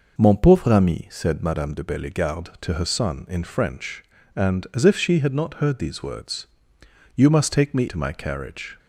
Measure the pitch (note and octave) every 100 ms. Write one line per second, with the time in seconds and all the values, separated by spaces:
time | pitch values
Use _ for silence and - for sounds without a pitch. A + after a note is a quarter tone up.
0 | _ - G#2+ G2+ E3+ F#3 C3 G#2 F2+ D#2
1 | - - F2 D#2 E2+ D#2+ D2 D2+ E2 D#2
2 | D2 - D#2+ D#2+ E2+ _ - D#2+ E2+ -
3 | A2 C2+ - F2+ E2+ - F#2 B1+ - -
4 | _ _ _ - F#2+ F#2 - A#2 E3 -
5 | - E3+ C#3 C3+ D#3+ - D3 C3 D2+ -
6 | C2+ A1 - - - _ _ _ - _
7 | _ - C#3+ D#3 - - C#3+ C3 B2 E2+
8 | C#2 - D#2 C#2 C2 - - -